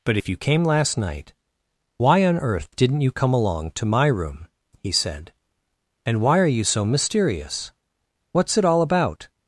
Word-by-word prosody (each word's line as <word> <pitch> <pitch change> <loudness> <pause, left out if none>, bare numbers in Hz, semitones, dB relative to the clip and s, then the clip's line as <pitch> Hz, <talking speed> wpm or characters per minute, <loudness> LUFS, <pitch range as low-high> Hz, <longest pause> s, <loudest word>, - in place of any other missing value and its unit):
"But 115 -3 0
if 100 -2 -3
you 95 - -4
came 155 - +1
last 150 -4 +1
night, 80 -10 -7 0.6
why 180 +10 +5
on 175 -2 +2
earth 120 -8 -4
didn't 130 +3 +2
you 130 -2 +1
come 130 +1 -1
along 90 -10 -1
to 115 - -5
my 120 +7 +2
room?" 85 - -3 0.3
he - - -9
said. 75 +4 -1 0.7
"And 115 -1 -1
why 145 +10 +4
are 185 - +4
you 115 -7 0
so 105 +1 +1
mysterious? 145 - -1 0.6
What's 180 +6 +1
it 215 - +3
all 165 -1 +4
about?" 170 +1 -1
130 Hz, 175 wpm, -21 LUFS, 105-160 Hz, 0.7 s, why